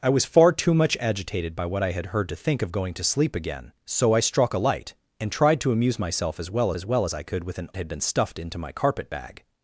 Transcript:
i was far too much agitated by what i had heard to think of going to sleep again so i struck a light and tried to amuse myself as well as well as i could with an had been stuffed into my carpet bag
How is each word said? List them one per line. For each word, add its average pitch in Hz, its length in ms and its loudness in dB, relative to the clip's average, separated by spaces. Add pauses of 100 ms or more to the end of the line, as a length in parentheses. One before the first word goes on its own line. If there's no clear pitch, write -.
i 131 60 2
was 135 160 2
far 170 260 8
too 170 220 2
much 160 260 4
agitated 95 560 -2
by 87 120 -4
what 98 160 -2
i 92 80 0
had 87 160 -4
heard 104 220 -2
to 87 60 -6
think 139 280 -2
of 90 80 -4
going 92 240 -4
to - 80 -6
sleep 147 320 0
again 73 360 -6 (140)
so - 280 2
i 113 60 6
struck - 360 2
a - 20 0
light 98 380 -2 (240)
and 107 120 -4
tried 151 300 2
to 135 100 0
amuse 117 280 2
myself 87 400 -2
as 85 100 -8
well 107 260 0
as 90 100 -6
well 113 220 0
as 85 100 -2
i 76 80 -8
could 87 220 -4
with 90 160 -6
an 85 160 -10
had 90 120 -6
been 80 120 -6
stuffed - 400 -2
into 85 180 -8
my 76 140 -8
carpet - 360 -2
bag - 360 -12 (200)